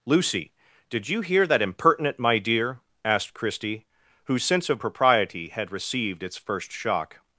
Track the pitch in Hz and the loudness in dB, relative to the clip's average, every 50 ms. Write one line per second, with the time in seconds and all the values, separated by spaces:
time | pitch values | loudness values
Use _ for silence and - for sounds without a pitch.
0 | _ 117 143 180 180 - - 95 73 - _ _ _ _ _ _ _ _ - 113 | _ 2 2 2 2 0 -4 -4 -6 -8 _ _ _ _ _ _ _ _ -6 -6
1 | 104 135 185 226 202 170 185 190 190 160 147 113 104 95 92 - - 165 156 - | -4 -2 -4 -4 -2 0 2 2 4 4 4 4 4 0 -2 4 4 4 4 4
2 | 156 143 - - 123 117 117 110 95 113 113 113 113 123 131 123 _ _ _ _ | -2 -4 -2 0 2 2 2 2 2 0 0 0 0 -2 -6 -12 _ _ _ _
3 | - 110 107 101 - - _ - - 107 - - - 107 107 110 _ _ _ _ | 0 0 0 0 0 -6 _ -6 -4 -4 -4 -4 -6 -6 -8 -8 _ _ _ _
4 | _ _ _ _ _ - 131 123 - - 180 180 175 - 139 110 - 110 - - | _ _ _ _ _ -2 -2 -2 2 2 0 0 2 -2 -2 -2 -2 -8 -2 4
5 | 131 131 123 110 98 92 - 90 82 80 - 110 104 92 98 92 - - - 127 | 6 6 6 6 4 0 -4 -12 -12 -10 -8 -8 -8 -6 -6 -8 -6 -4 -4 -2
6 | 113 101 92 80 92 90 - - _ - 101 92 - - - - - 113 98 85 | -2 -4 -4 -6 -10 -10 -10 -10 _ -4 -4 -4 -6 -10 -12 -6 -2 -2 0 0
7 | 78 _ - - _ _ _ | -2 _ -12 -20 _ _ _